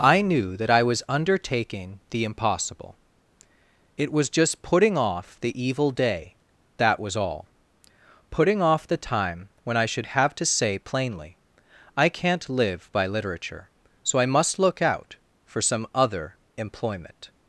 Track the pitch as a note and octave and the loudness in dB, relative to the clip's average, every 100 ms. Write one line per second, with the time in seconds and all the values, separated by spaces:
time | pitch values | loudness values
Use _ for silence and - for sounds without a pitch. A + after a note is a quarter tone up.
0 | C3 F#3 G3+ D#3 F#2+ F#2 A2 A#2+ A#2+ A#2 | 6 4 4 0 0 -4 4 4 4 0
1 | - C#3+ D#3+ F#3+ - B2 A2+ G2+ F#2 G2 | -2 -2 0 -2 -2 -4 -4 -10 -12 -16
2 | _ A#2 G#2+ - A2+ F#2 - F#2+ - - | _ -4 -4 0 0 0 -4 -10 -18 -20
3 | _ _ _ _ _ _ _ _ _ - | _ _ _ _ _ _ _ _ _ -6
4 | C#3+ D3+ C#3+ - D#3+ - - F3 G#3+ E3+ | -2 0 0 2 2 0 2 4 4 4
5 | A2 F2 - - A#2+ B2+ B2+ B2+ D3 B2+ | 0 -2 -8 -6 -6 -2 -4 0 0 2
6 | B2 F2+ - _ _ _ _ - A2+ G#2 | 0 -2 -8 _ _ _ _ 2 2 2
7 | G#2 G#2 F#2+ D#2 - _ _ _ _ _ | -2 -4 -4 -6 -12 _ _ _ _ _
8 | _ _ _ - E3+ G#3 E3 D#3 - E3 | _ _ _ 2 2 4 2 2 0 -6
9 | - A2+ F#2 E2+ F#2 _ - A#2 A2+ - | -2 -2 -2 -6 -16 _ -2 0 0 -2
10 | A#2 C3+ C#3+ - E3 - A2 G2 - C3 | -2 0 0 0 -2 0 0 -2 -4 -4
11 | C3 F#2 D#2 _ _ _ _ - - - | -4 -8 -14 _ _ _ _ -20 -8 0
12 | E3 - F3+ F3 - B2+ G#2+ F2 - G#2 | 0 2 -2 -2 -2 0 0 0 -4 -2
13 | F#2+ G#2+ G2+ E2+ - E2 - _ _ _ | 0 -2 -4 -8 -10 -14 -18 _ _ _
14 | - C3+ B2+ C#3 E3 - F#3 - E3 F#2 | -2 2 4 2 2 2 0 2 0 0
15 | - - _ _ _ A#2 - A#2 A2 - | -8 -20 _ _ _ -2 0 -2 -2 2
16 | C3 F#2+ D#2 _ _ - G#2+ - A#2 F#2+ | 2 0 -8 _ _ -10 -10 -6 -6 -6
17 | D#2+ _ - _ | -12 _ -20 _